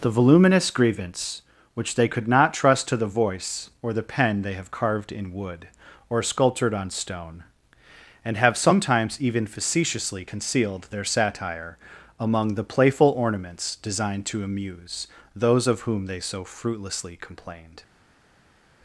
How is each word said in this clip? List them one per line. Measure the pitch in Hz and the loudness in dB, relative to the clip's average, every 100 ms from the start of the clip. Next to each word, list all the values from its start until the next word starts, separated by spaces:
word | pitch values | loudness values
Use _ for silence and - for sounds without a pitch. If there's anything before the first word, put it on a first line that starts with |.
The | 123 | 2
voluminous | 110 123 160 185 185 - | 4 8 10 8 6 2
grievance | - 120 101 90 - - - _ _ _ | 2 2 2 -8 -8 -10 -12 _ _ _
which | - 113 | -8 -4
they | - 117 | 0 2
could | - 110 | 0 2
not | 127 156 | 4 4
trust | - 139 131 - | 4 4 4 0
to | 120 | -2
the | |
voice | 110 104 107 92 - - - _ | -2 0 0 -2 -8 -12 -14 _
or | 117 | -4
the | 110 | -4
pen | - - 120 104 | -4 0 0 0
they | 98 | -4
have | 95 95 | -6 -10
carved | - 113 107 101 | -4 -2 -2 -6
in | 104 95 | -10 -8
wood, | 92 95 85 - _ - - _ | -8 -10 -12 -18 _ -20 -20 _
or | 117 | -2
sculptured | - - 131 - 120 | -2 2 2 2 -2
on | 101 95 | -2 -6
stone; | - - 90 82 82 - _ _ _ _ - - _ | -8 -8 -10 -10 -16 -20 _ _ _ _ -20 -20 _
and | 113 | -8
have | 107 123 110 | 2 2 4
sometimes | 165 190 - 120 110 - | 4 4 2 0 0 -2
even | 131 117 | -2 -2
facetiously | 107 - - 165 160 107 - 98 | -6 -6 -2 0 -2 -4 -6 -8
concealed | 90 104 - 135 107 95 - | -10 -10 -2 0 0 -4 -10
their | 104 | -8
satire | 98 - 104 - 92 82 82 82 - - - _ | -2 0 0 -2 -8 -8 -12 -16 -20 -20 -20 _
among | 113 113 110 | 0 0 0
the | 104 | -2
playful | 101 - 135 131 147 127 | -4 4 4 6 4 4
ornaments | 117 104 90 85 - - | -2 -2 -8 -10 -10 -8
designed | 107 101 104 98 98 | -6 -4 -2 -4 -6
to | 110 | -6
amuse | 98 98 98 87 87 - - - _ | -4 -6 -6 -12 -14 -14 -14 -18 _
those | 101 117 123 123 | 0 4 4 4
of | 110 | 0
whom | - 107 95 | -2 -4 -4
they | 90 | -8
so | - 98 | -8 -10
fruitlessly | 92 - 120 110 98 - 90 85 | -10 -8 -6 -6 -8 -10 -10 -14
complained! | - 87 - 85 82 82 _ _ _ _ _ _ _ _ _ _ | -16 -16 -16 -16 -20 -20 _ _ _ _ _ _ _ _ _ _